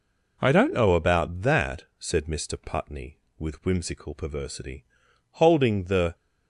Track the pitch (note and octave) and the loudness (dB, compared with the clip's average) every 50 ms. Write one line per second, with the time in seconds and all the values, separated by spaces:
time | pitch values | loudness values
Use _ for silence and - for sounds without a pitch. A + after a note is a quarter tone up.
0 | _ _ _ _ _ _ _ _ B2 B2+ C#3+ F#3 B3 D#4+ F#4+ - A2+ G2 F2 E2+ | _ _ _ _ _ _ _ _ 0 2 4 4 4 2 2 2 4 4 4 4
1 | E2 F2+ F2 E2+ D#2 D2 F2 F2+ F#2+ C3 D#3 C3+ D2 C2 C2 - - _ _ _ | 4 2 2 2 0 -2 -6 -4 0 0 2 2 0 -2 -8 -12 -16 _ _ _
2 | - - - D#2+ D2 D#2 D#2 D2+ - - - - _ - - D#2 - - D2 C#2 | -8 -2 -2 -2 -2 -2 -6 -6 -6 -10 -10 -12 _ -8 -8 -8 -8 -8 -12 -14
3 | B1+ B1+ - _ _ _ _ _ D#2 D#2 C#2+ - _ F#2 F#2 F2+ E2+ - E2 _ | -14 -14 -18 _ _ _ _ _ -8 -8 -8 -4 _ -2 -2 -2 -2 -6 -10 _
4 | - - C#2+ - - D2+ D2 C#2+ C#2 B1+ - - - C2+ C2 C2 _ _ _ _ | -12 -14 -12 -10 -10 -8 -8 -8 -8 -10 -12 -14 -12 -12 -14 -14 _ _ _ _
5 | _ _ _ _ _ _ _ - E3 E3 E3+ D3+ C3+ A#2 G#2 G2+ F#2 F#2 G2 F#2 | _ _ _ _ _ _ _ 4 4 6 6 6 4 4 2 0 0 0 2 2
6 | E2+ E2+ - _ _ _ _ _ _ | 2 0 -2 _ _ _ _ _ _